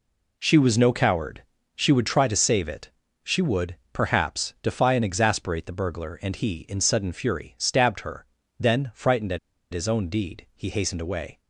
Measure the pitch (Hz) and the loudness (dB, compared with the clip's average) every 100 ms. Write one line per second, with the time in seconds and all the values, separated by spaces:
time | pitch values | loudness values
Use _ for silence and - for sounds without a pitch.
0 | _ _ _ _ - 160 127 110 123 123 | _ _ _ _ 4 6 6 4 2 4
1 | 120 87 73 - _ _ _ - - 131 | 2 2 -4 -12 _ _ _ -4 2 2
2 | 110 - 131 101 - 110 78 71 - _ | 4 2 2 0 2 0 0 -10 -16 _
3 | _ _ - - 170 95 87 90 _ - | _ _ -6 -2 0 0 -2 -8 _ -4
4 | 113 110 76 - - _ 117 - 127 127 | 2 2 0 -4 -10 _ -6 2 2 2
5 | 107 90 110 104 - 82 - 90 92 82 | 0 2 2 2 -2 -4 -6 -6 -6 -4
6 | 80 85 98 92 117 80 - 98 - 117 | -10 -6 -6 -4 -4 -4 -6 -2 0 0
7 | 95 - 123 80 - _ - 131 123 98 | -2 -4 -2 -2 -6 _ -2 2 2 0
8 | - 71 _ _ _ _ 113 120 135 - | -12 -14 _ _ _ _ 0 0 -2 -2
9 | 131 123 104 87 _ _ _ 87 104 113 | 0 2 0 -6 _ _ _ -6 -2 0
10 | 85 110 92 - _ _ 98 104 95 87 | 0 -4 -4 -10 _ _ -6 -4 -4 -4
11 | 82 90 76 - | -4 -6 -8 -14